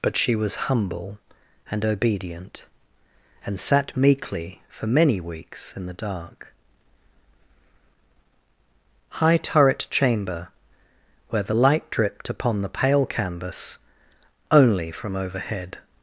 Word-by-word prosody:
But -, -, 0 dB
she 120 Hz, -, +3 dB
was 105 Hz, -2 st, -2 dB
humble 105 Hz, -4 st, -2 dB, 0.5 s
and 105 Hz, +1 st, -2 dB
obedient, 95 Hz, -5 st, -3 dB, 0.8 s
and 100 Hz, -2 st, -4 dB
sat 140 Hz, +4 st, +2 dB
meekly 130 Hz, -10 st, +1 dB
for -, -, -8 dB
many 130 Hz, -, +4 dB
weeks 85 Hz, -1 st, -8 dB
in 95 Hz, -, -7 dB
the 90 Hz, -, -8 dB
dark, 90 Hz, -3 st, -8 dB, 2.6 s
high 165 Hz, +1 st, +4 dB
turret 145 Hz, -4 st, +4 dB
chamber 100 Hz, -10 st, 0 dB, 0.8 s
where 105 Hz, -2 st, 0 dB
the 105 Hz, +2 st, -2 dB
light 135 Hz, +7 st, +4 dB
dripped 105 Hz, -2 st, -2 dB
upon 115 Hz, -5 st, -1 dB
the 100 Hz, -, -4 dB
pale 135 Hz, +8 st, +2 dB
canvas 90 Hz, -5 st, -4 dB, 0.7 s
only 115 Hz, -, +6 dB
from 95 Hz, +5 st, -7 dB
overhead. 95 Hz, 0 st, -6 dB
105 Hz, 110 wpm, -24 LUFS, 90-130 Hz, 2.6 s, only